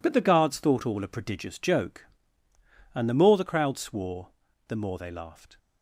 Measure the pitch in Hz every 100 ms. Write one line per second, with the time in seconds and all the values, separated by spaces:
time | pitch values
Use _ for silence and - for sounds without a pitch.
0 | - 254 190 165 156 - 156 127 123 101
1 | 98 117 107 95 101 - - 160 92 -
2 | - _ _ _ _ _ _ _ - 127
3 | 117 127 190 202 185 165 147 131 - 107
4 | 92 90 90 _ _ _ _ 110 104 90
5 | 87 85 82 - - - _ _